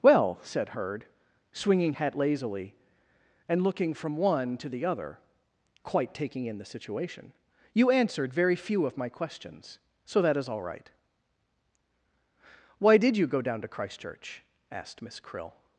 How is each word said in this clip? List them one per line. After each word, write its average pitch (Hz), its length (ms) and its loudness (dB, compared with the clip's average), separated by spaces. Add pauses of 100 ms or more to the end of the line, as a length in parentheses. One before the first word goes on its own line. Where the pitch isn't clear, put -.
"Well," 143 400 6
said - 280 -4
Hurd, 104 360 -6 (460)
swinging 180 440 2
hat 147 200 -2
lazily, 131 600 -2 (720)
and 175 160 0
looking 185 300 0
from 151 240 -6
one 139 400 0
to 147 120 -10
the 127 160 -6
other, 92 340 -6 (640)
quite - 320 -2
taking 131 320 -6
in 107 100 -8
the 104 80 -12
situation, - 680 -10 (420)
"you 247 160 6
answered 185 420 0
very 175 240 2
few 190 300 0
of 123 100 -4
my 123 140 -6
questions, - 680 -12 (280)
so 202 160 2
that 147 160 4
is 127 100 -4
all 110 140 -6
right." 85 260 -10 (1900)
"Why 214 180 8
did 226 180 6
you 190 120 2
go 131 160 0
down 117 180 -2
to 107 80 -8
Christchurch?" - 760 -10 (280)
asked - 320 -12
Miss - 180 -14
Krill. 85 320 -12 (260)